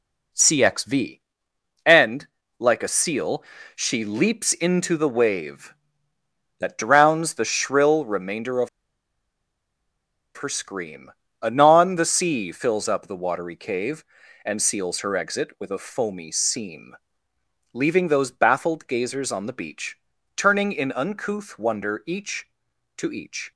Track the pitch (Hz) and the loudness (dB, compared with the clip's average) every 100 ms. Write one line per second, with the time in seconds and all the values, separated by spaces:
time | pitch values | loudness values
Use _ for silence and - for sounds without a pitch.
0 | _ _ _ - - 151 107 - - 135 | _ _ _ 0 2 6 4 2 -2 -2
1 | 76 - _ _ _ _ _ _ 156 165 | -2 -8 _ _ _ _ _ _ 6 8
2 | 117 131 - _ _ _ 120 110 101 - | 8 0 -12 _ _ _ 2 2 0 -2
3 | - 131 82 143 - - - - - 120 | 0 -2 -2 -6 -10 -20 -20 -8 -4 -2
4 | 104 107 196 226 - - 170 180 - 165 | -4 0 0 0 -4 -2 0 0 0 0
5 | 151 117 117 95 73 71 - _ _ _ | 0 2 2 2 -6 -14 -20 _ _ _
6 | _ _ _ _ _ _ 90 - 110 143 | _ _ _ _ _ _ -8 -6 4 6
7 | 151 160 160 - 110 - - 139 147 156 | 6 4 -4 -4 -4 -2 0 2 4 2
8 | 123 98 92 107 113 123 120 _ _ _ | 0 -6 -4 -8 -4 -4 -4 _ _ _
9 | _ _ _ _ _ _ _ _ _ _ | _ _ _ _ _ _ _ _ _ _
10 | _ _ _ - 143 - - 98 80 69 | _ _ _ -14 -8 -8 -8 -10 -10 -14
11 | 65 _ _ _ 113 123 151 165 180 180 | -20 _ _ _ -4 6 8 8 6 0
12 | 165 - 175 135 90 80 127 107 104 95 | 0 0 0 -2 -6 -4 -2 -2 -2 -4
13 | - 92 90 85 87 82 - 92 110 156 | -6 -6 -4 -4 -8 -12 -6 -6 -6 -8
14 | _ _ - - 113 104 - 104 90 - | _ _ -20 -12 -8 -2 -2 -2 -6 -6
15 | 101 95 82 117 156 _ 95 95 - - | -4 -4 -4 -6 -8 _ -10 -10 -8 -4
16 | 110 92 80 - - 131 101 73 58 - | -4 -6 -8 -4 -2 -4 -10 -14 -20 -20
17 | _ _ _ _ _ _ _ 117 147 180 | _ _ _ _ _ _ _ -4 0 2
18 | 180 143 131 _ 113 135 170 160 - 120 | 2 0 0 _ 2 4 0 -4 -4 -4
19 | 123 135 127 101 104 123 80 - - - | -4 -6 -6 -6 -6 -8 -12 -10 -12 -12
20 | _ _ _ - 202 202 202 147 135 123 | _ _ _ 0 2 2 -2 -2 -4 -2
21 | 160 208 - 208 208 - 110 107 101 107 | -4 -6 -6 -8 -10 -4 -2 -2 -4 -6
22 | - 190 202 - - _ _ _ _ - | -6 -10 -8 -12 -12 _ _ _ _ -8
23 | - 113 - - - | -8 -8 -12 -14 -12